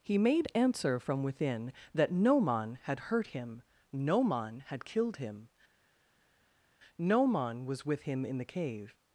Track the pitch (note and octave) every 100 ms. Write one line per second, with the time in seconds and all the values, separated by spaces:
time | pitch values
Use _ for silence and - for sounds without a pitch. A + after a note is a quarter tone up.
0 | - G3+ A3+ D#4+ D#4 A#3 B3+ - D3 B2
1 | - C3+ C3+ C3 C#3+ A#2 A#2+ - - D3+
2 | D3+ F3+ A3 C#4+ E3 A2+ A2 B2+ - C3+
3 | - A#3 A3 C3+ A#2+ A2+ _ _ _ C3+
4 | C#3 G3+ B3 B2+ G#2+ A#2 - C3 - A3
5 | A#3 F#3+ A#2+ G#2 A2+ _ _ _ _ _
6 | _ _ _ _ _ _ _ _ - -
7 | F3 A3+ C4+ F#3 B2 A#2+ B2+ C3+ C#3+ D3
8 | - C3 C3 C3 B2 F#3 D#3 A2 G2+ _
9 | _